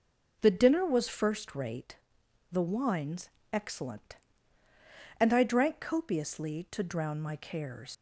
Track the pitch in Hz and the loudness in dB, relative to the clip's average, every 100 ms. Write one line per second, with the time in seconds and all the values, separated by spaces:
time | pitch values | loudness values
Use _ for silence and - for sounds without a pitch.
0 | _ _ _ _ 214 180 247 320 370 247 | _ _ _ _ 4 8 6 6 4 2
1 | 240 - 214 214 - 139 123 120 - - | 0 -2 -2 -2 -8 -6 -6 -8 -12 -20
2 | _ _ _ _ _ 175 165 214 269 180 | _ _ _ _ _ -2 0 0 0 -2
3 | 143 175 - _ _ 214 - - 131 104 | -2 -8 -10 _ _ -6 -6 -10 -8 -10
4 | _ - _ _ _ _ _ _ - - | _ -20 _ _ _ _ _ _ -20 -20
5 | - - 226 240 247 240 294 - - 320 | -20 2 4 4 4 2 2 -2 -6 -6
6 | - 165 147 - 156 151 180 - 180 170 | -2 -4 -4 -6 -6 -6 -8 -8 -4 -4
7 | 156 151 151 151 - 165 143 120 139 - | -2 -4 -6 -8 -8 -8 -8 -10 -16 -16